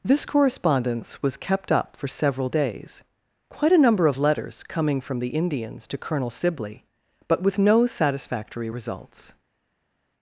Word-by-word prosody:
This 275 +2 +4
correspondence 155 - +1
was 140 -2 -1
kept 195 0 -3
up - - +1
for 140 - -6
several 135 -1 -1
days, 150 +2 -3 0.5
quite 310 +4 +2
a 330 -5 +8
number 215 -10 +5
of 140 -3 +1
letters 145 +2 0
coming 150 -5 -2
from 130 -1 -5
the 125 0 -3
Indians 140 -9 -4
to 140 - -5
Colonel 135 -6 -3
Sibley, 115 -7 -4 0.4
but - - +2
with 195 +1 +1
no 215 +4 +6
satisfactory 125 - -3
results. 115 0 -9
145 Hz, 145 wpm, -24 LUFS, 125-195 Hz, 0.5 s, a